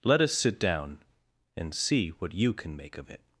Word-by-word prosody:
Let 140 Hz, +6 st, +6 dB
us 160 Hz, -1 st, +4 dB
sit 130 Hz, -7 st, +2 dB
down 75 Hz, -4 st, -2 dB, 0.5 s
and 80 Hz, -2 st, -8 dB
see 125 Hz, -, +2 dB
what 80 Hz, -, -9 dB
you 115 Hz, +6 st, +2 dB
can 80 Hz, -7 st, -10 dB
make 70 Hz, 0 st, -15 dB
of -, -, -13 dB
it." -, -, -17 dB
90 Hz, 210 wpm, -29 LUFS, 75-125 Hz, 0.5 s, Let